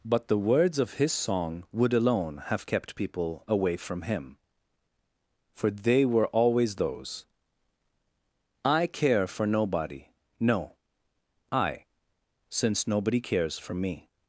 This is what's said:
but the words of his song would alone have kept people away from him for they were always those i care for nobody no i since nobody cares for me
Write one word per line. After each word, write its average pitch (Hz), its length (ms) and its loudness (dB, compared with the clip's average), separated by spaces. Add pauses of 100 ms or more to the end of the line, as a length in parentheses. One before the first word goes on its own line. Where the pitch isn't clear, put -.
but 113 240 0
the 107 100 4
words 143 420 2
of 123 160 0
his 151 180 2
song 87 580 -2
would 120 220 2
alone 110 440 2 (100)
have - 180 -2
kept - 320 -4
people 85 520 -4
away 95 300 2
from 90 260 -8
him 76 340 -6 (1160)
for - 160 -2
they 117 360 2
were 117 220 2
always 117 480 2
those 65 500 -4 (1400)
i 156 240 2
care 113 400 2
for - 180 -4
nobody 90 640 -2 (300)
no 113 360 0 (760)
i 95 340 -2 (640)
since - 380 -2
nobody 107 320 0
cares 87 380 -2
for - 160 -10
me 92 360 -4 (180)